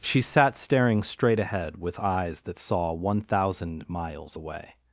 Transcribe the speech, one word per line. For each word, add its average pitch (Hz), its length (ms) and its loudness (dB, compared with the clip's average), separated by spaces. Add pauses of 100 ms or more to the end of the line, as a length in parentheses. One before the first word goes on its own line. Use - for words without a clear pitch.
She - 160 2
sat 139 380 4
staring 120 460 4
straight 113 360 2
ahead 90 380 -4
with 87 220 -6
eyes 92 420 0
that - 160 -10
saw 87 340 -2
one 95 300 0
thousand 92 680 -2
miles 80 480 -8
away. 80 440 -12 (160)